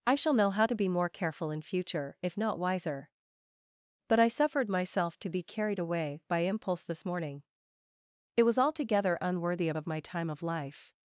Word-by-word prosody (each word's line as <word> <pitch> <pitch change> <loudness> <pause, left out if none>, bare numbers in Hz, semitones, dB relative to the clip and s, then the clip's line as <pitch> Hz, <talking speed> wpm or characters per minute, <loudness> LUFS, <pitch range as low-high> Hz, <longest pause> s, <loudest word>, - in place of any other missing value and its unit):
"I 250 +3 +6
shall 295 +1 +4
know 210 -5 +5
how 215 +3 +4
to 240 +2 0
be 200 -3 +1
more 175 -1 +1
careful 165 -3 -4
in 155 0 -5
future, 170 -5 -3
if 180 +1 -4
not 215 -3 0
wiser; 175 -6 -2 1.0
but 225 - +5
I 230 0 +8
suffered 275 -2 +2
myself 180 -2 0
to 200 - -4
be 180 0 -3
carried 215 0 -2
away 165 -3 -3
by 170 -1 +2
impulse 185 -1 -1
this 170 -1 -6
morning. 160 -6 -5 0.9
It 235 - +9
was 235 +1 +4
altogether 225 - +3
unworthy 175 -1 -1
of 155 0 -1
of 155 +1 -5
my 155 -1 -2
time 165 +1 -4
of 150 +2 -8
life." 160 -4 -6
180 Hz, 190 wpm, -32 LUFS, 165-215 Hz, 1.0 s, It